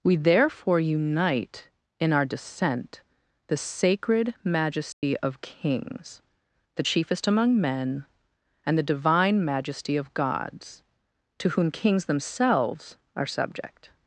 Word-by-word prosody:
We 180 - +5
therefore 175 - +4
unite 155 - -1 0.3
in 160 -1 +2
our 145 -1 +4
descent 130 - -4 0.5
the 155 - 0
sacred 225 +9 +1
majesty 155 -4 -1
of 135 -1 -5
kings, 135 -7 -6 0.5
the - - -2
chiefest 170 +4 0
among 225 +3 +4
men, 130 -2 -2 0.6
and 150 +2 +2
the 155 - +2
divine 165 +7 +3
majesty 140 0 -3
of 140 -1 -5
Gods, 135 -4 -4 0.5
to 185 - +1
whom 170 -4 +1
kings 195 -2 +1
themselves 175 - 0 0.2
are - - -2
subject." - - -6
160 Hz, 115 wpm, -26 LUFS, 140-185 Hz, 0.6 s, We